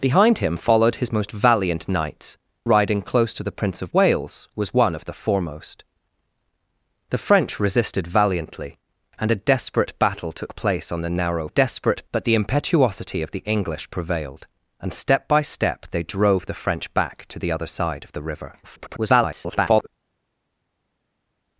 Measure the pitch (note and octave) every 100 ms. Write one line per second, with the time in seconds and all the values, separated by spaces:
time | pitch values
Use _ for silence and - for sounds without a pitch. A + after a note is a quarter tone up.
0 | C3+ D3+ A3 A3+ F2 E2+ - A2+ A2+ -
1 | A#2+ G#2+ G#2 G#2 A#2+ A2+ F#2+ E2 - F2+
2 | D2+ - - - _ _ A#2 G#2+ G#2 G#2
3 | - B2 A2+ - G2 - G#2 - F2+ F#3
4 | F#3+ F2 D2 - - - G2+ B2 G#2+ D#2
5 | - - - G2 E2+ D#2 - - _ _
6 | _ _ _ _ _ _ _ _ _ _
7 | _ B2 - G3 C3+ - G2+ A#2+ A2 G2
8 | E2+ G#2 G#2 F2+ E2 - D#2 - _ _
9 | _ - A2 A2 - C3 - - F#2+ -
10 | G#2 F#2+ E2+ - E2+ - G#2+ F2+ - E2+
11 | E2+ F2 F2 E2+ D#2 - C3 - A#2 -
12 | - - - A2 G2 C#3+ - E3 B2 -
13 | - F2 D#2+ - - G#2+ F2+ D#2 - -
14 | E2+ E2+ C#2+ C#2 - _ _ _ F#2+ -
15 | - C3+ _ D3+ D3 - G2 - - E2+
16 | E2 G2 G#2 F#2+ - E2 - E2 - -
17 | E2 - - - F2 D#2+ D#2 - E2+ D2
18 | - D#2 D2+ D2+ C#2+ - - - - -
19 | G#2+ B2 E2 - - - F#2 A2 - _
20 | _ _ _ _ _ _ _ _ _ _
21 | _ _ _ _ _